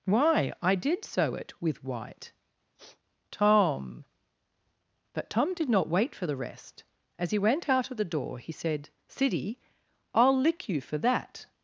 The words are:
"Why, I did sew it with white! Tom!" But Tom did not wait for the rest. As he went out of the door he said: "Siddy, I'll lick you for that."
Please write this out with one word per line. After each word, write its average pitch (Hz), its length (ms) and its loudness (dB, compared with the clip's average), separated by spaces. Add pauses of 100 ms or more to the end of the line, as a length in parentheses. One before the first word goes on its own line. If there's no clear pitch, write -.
"Why, 220 460 4 (120)
I 180 100 2
did 269 320 -2
sew 151 300 0
it - 260 -10
with 160 220 -2
white! 123 480 -8 (960)
Tom!" 147 760 2 (1080)
But - 160 -6
Tom 311 240 0
did 302 160 -2
not 214 180 2
wait 196 280 0
for - 100 -6
the 151 140 -2
rest. - 460 -10 (340)
As 170 140 -2
he 214 60 0
went 226 300 0
out 262 240 0
of 220 60 -6
the 208 80 -2
door 120 320 -4
he 151 160 -10
said: 151 340 -4 (180)
"Siddy, 202 540 -2 (540)
I'll 262 240 6
lick 302 320 0
you 156 100 0
for - 180 -4
that." 208 480 -2 (180)